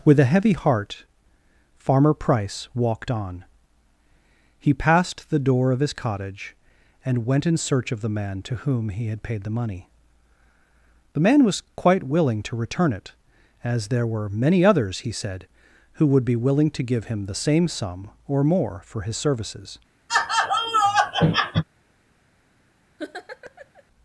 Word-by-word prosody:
With 150 Hz, -2 st, +8 dB
a 150 Hz, -, +8 dB
heavy 195 Hz, -, +4 dB
heart 130 Hz, -, -1 dB, 0.7 s
Farmer 140 Hz, -, +4 dB
Price 110 Hz, -10 st, -2 dB
walked 120 Hz, 0 st, -2 dB
on. 95 Hz, -6 st, -7 dB, 1.1 s
He 145 Hz, -, +3 dB
passed 165 Hz, +5 st, +2 dB
the 155 Hz, -, +1 dB
door 130 Hz, -2 st, +2 dB
of 125 Hz, -, 0 dB
his 145 Hz, -2 st, 0 dB
cottage 100 Hz, -3 st, -8 dB, 0.5 s
and 125 Hz, -3 st, -2 dB
went 135 Hz, +3 st, +1 dB
in 170 Hz, -1 st, +3 dB
search 140 Hz, -6 st, -1 dB
of 120 Hz, -5 st, -5 dB
the 115 Hz, -, -4 dB
man 100 Hz, -2 st, -6 dB
to 125 Hz, -, -6 dB
whom 120 Hz, -3 st, -3 dB
he 110 Hz, +3 st, -6 dB
had 110 Hz, -1 st, -7 dB
paid 110 Hz, -3 st, -7 dB
the 105 Hz, -, -7 dB
money. 110 Hz, -6 st, -6 dB, 1.2 s
The -, -, -3 dB
man 265 Hz, -, +7 dB
was 200 Hz, -9 st, +1 dB
quite 185 Hz, +1 st, +3 dB
willing 130 Hz, -6 st, 0 dB
to 120 Hz, -, -7 dB
return 130 Hz, +7 st, -1 dB
it, 95 Hz, -, -13 dB, 0.5 s
as 120 Hz, -3 st, -3 dB
there 120 Hz, -2 st, 0 dB
were 110 Hz, -2 st, -5 dB
many 150 Hz, -, +3 dB
others, 125 Hz, -, +3 dB
he 120 Hz, -, -6 dB
said, 95 Hz, -2 st, -8 dB, 0.5 s
who 155 Hz, -, +3 dB
would 135 Hz, -3 st, +4 dB
be 125 Hz, 0 st, +1 dB
willing 140 Hz, +6 st, +2 dB
to 145 Hz, -, -5 dB
give 120 Hz, -4 st, -3 dB
him 105 Hz, -4 st, -6 dB
the 100 Hz, 0 st, -9 dB
same 155 Hz, -, +2 dB
sum 100 Hz, -, -8 dB, 0.2 s
or 140 Hz, 0 st, 0 dB
more 150 Hz, -, 0 dB
for 110 Hz, -, -9 dB
his 110 Hz, +1 st, -5 dB
services. 135 Hz, -9 st, -4 dB
125 Hz, 145 wpm, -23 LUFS, 105-150 Hz, 1.2 s, With